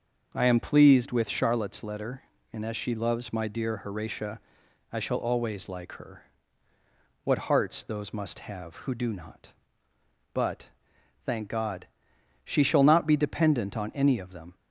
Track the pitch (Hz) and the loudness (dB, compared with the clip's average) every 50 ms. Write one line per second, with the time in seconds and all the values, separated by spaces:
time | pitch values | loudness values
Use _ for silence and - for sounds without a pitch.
0 | _ _ _ _ _ _ _ 117 123 127 120 117 - - - 147 147 147 139 127 | _ _ _ _ _ _ _ 0 4 4 4 4 2 4 6 8 10 10 10 8
1 | 120 - 127 120 113 - - - 135 117 120 117 107 98 - - - 107 104 101 | 4 0 -2 -2 -2 -2 -2 0 0 0 0 0 -2 -4 -6 -10 -8 -8 -6 -6
2 | 107 117 131 131 _ _ _ _ _ _ - 110 107 113 117 - - 123 117 110 | -6 -8 -10 -12 _ _ _ _ _ _ -8 -6 -6 -6 -6 -4 -4 -4 -2 0
3 | 113 117 120 120 120 - - 113 110 110 104 117 113 113 110 101 - 104 101 107 | 0 0 0 -2 -2 -4 -4 -2 -2 -2 -4 -4 -4 -2 -4 -4 -6 -6 -6 -4
4 | 107 113 - - 107 104 107 - _ _ _ _ _ _ _ _ _ _ - 113 | -4 -6 -6 -6 -6 -6 -6 -10 _ _ _ _ _ _ _ _ _ _ -8 -6
5 | - - 123 - - 120 123 120 120 110 107 98 - - 92 90 90 - - - | -4 -2 -4 -2 -2 -2 -2 -2 -2 -4 -6 -6 -8 -8 -8 -8 -10 -12 -14 -16
6 | 87 85 95 - _ _ _ _ _ _ _ _ _ _ _ _ _ _ _ _ | -16 -18 -18 -20 _ _ _ _ _ _ _ _ _ _ _ _ _ _ _ _
7 | _ _ _ _ _ 139 131 113 - - 147 131 107 95 - - - - 107 104 | _ _ _ _ _ 0 0 0 2 2 2 2 2 0 -6 -12 -8 -6 -6 -6
8 | 104 - - 104 101 - - - - - 101 92 85 85 - - - - 123 113 | -6 -6 -6 -8 -6 -8 -10 -12 -10 -10 -10 -10 -10 -12 -14 -10 -6 -6 -4 -2
9 | 123 117 107 90 80 76 - _ - - _ _ _ _ _ _ _ _ _ _ | -2 -4 -4 -6 -10 -14 -18 _ -20 -20 _ _ _ _ _ _ _ _ _ _
10 | _ _ _ _ _ _ _ 127 120 101 101 _ - - _ _ _ _ _ _ | _ _ _ _ _ _ _ -2 -2 -2 -4 _ -16 -20 _ _ _ _ _ _
11 | _ _ _ _ _ - 120 110 107 101 - 113 113 107 98 90 - _ _ _ | _ _ _ _ _ -4 -4 -4 -4 -4 -4 -4 -2 -4 -6 -8 -12 _ _ _
12 | _ _ _ _ _ _ _ _ _ - - 156 139 - - 147 139 147 156 170 | _ _ _ _ _ _ _ _ _ -2 0 2 2 4 4 6 8 8 6 6
13 | - 151 151 139 147 135 - - 170 156 147 123 101 98 - 113 104 107 - 143 | 4 2 2 2 2 -4 0 2 4 4 4 2 -2 -4 -4 -4 -6 -4 -2 2
14 | 139 143 127 104 92 87 92 85 82 87 - _ _ _ | 2 2 2 2 -4 -10 -12 -14 -14 -14 -18 _ _ _